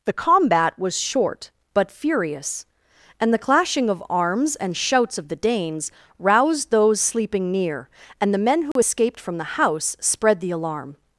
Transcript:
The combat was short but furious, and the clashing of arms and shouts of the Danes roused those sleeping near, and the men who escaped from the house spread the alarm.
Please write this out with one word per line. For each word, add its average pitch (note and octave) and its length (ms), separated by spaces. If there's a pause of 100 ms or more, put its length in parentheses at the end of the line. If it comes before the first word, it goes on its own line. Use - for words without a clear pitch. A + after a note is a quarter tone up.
The G3 80
combat G3+ 640
was F3+ 180
short - 540 (220)
but G3 180
furious, E3+ 720 (540)
and A3+ 120
the A3+ 120
clashing D4 440
of F#3+ 220
arms F3+ 460
and F#3 200
shouts B3 440
of D#3 80
the D#3+ 80
Danes E3 560 (260)
roused B3+ 540
those G#3+ 280
sleeping G3 520
near, E3 360 (320)
and G3+ 140
the G3 100
men C#4+ 200
who D4 160
escaped A#3 420
from F3 180
the D#3+ 180
house E3 440
spread G#3+ 400
the F3 120
alarm. D#3 440 (240)